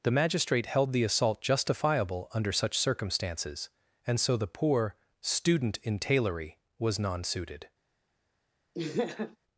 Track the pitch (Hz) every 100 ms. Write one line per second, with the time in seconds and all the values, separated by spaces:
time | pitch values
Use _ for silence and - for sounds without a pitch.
0 | 123 131 160 180 - 127 110 135 135 127
1 | 110 - 113 107 - 135 - 139 151 147
2 | 92 92 - 113 104 - 110 - - 127
3 | 101 - 95 85 - 73 - _ _ _
4 | - 117 - 120 107 - 156 127 110 -
5 | _ _ - - 170 170 120 - 117 104
6 | - 139 107 85 80 - _ _ 113 107
7 | 101 90 87 92 82 73 - _ _ _
8 | _ _ _ _ _ _ _ 180 156 139
9 | 247 - 214 - _